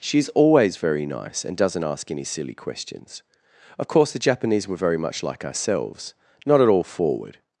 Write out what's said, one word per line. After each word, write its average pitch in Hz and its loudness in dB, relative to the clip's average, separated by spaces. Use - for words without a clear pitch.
She - 0
is 143 2
always 151 6
very 76 -2
nice 65 -10
and 90 -6
doesn't 90 0
ask 73 -6
any 71 -6
silly 69 -10
questions. - -14
Of - -6
course 151 4
the 131 -8
Japanese 113 0
were 95 -6
very 85 0
much 80 -6
like 71 -8
ourselves, 67 -6
not 147 4
at 127 6
all 95 4
forward. 58 -4